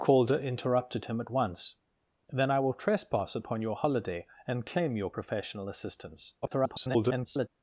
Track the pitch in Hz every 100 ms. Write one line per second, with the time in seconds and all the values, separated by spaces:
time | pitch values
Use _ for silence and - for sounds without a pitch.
0 | - 135 117 147 135 123 127 123 123 113
1 | - 117 110 117 107 87 - - _ _
2 | _ _ - 131 135 139 135 - - 208
3 | - 110 95 113 - 113 110 104 151 127
4 | 95 87 - - - 123 113 180 165 110
5 | 95 - - 107 - 104 98 - 104 -
6 | 87 80 - _ 120 135 131 - 131 127
7 | 110 127 123 139 120 _